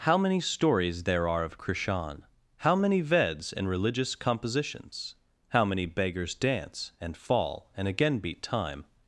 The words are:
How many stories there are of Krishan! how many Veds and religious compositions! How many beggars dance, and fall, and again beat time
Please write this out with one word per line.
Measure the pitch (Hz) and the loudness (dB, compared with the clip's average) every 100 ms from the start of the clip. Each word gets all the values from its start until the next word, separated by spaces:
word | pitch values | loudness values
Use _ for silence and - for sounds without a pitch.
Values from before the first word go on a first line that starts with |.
How | - 180 | 4 4
many | 190 185 | 4 0
stories | - - 160 104 87 85 | -2 2 4 4 2 0
there | 87 90 85 | 0 2 2
are | 85 | 0
of | 82 - | -2 -6
Krishan! | - 92 - 95 78 73 - _ _ _ | -6 -2 0 -2 -2 -10 -16 _ _ _
how | 151 | 2
many | 185 196 190 | 4 4 2
Veds | 151 170 95 76 - | 4 2 2 -2 -8
and | - 98 | -4 -2
religious | 92 107 120 131 | 0 0 0 -4
compositions! | - - 117 117 131 147 - - - - - _ _ _ | -2 -2 0 -2 -2 -4 -10 -14 -14 -14 -16 _ _ _
How | 123 | 2
many | 101 95 87 | 4 0 -2
beggars | 92 95 90 87 | 0 -2 -2 -6
dance, | - 127 120 71 - - _ | -2 -2 -2 -6 -12 -14 _
and | 85 80 | -8 -8
fall, | - 120 78 73 _ | 0 0 0 -6 _
and | - | -6
again | 98 95 151 127 | -4 2 2 2
beat | 90 80 | -4 -8
time | - 117 80 71 - _ | -4 -4 -4 -8 -14 _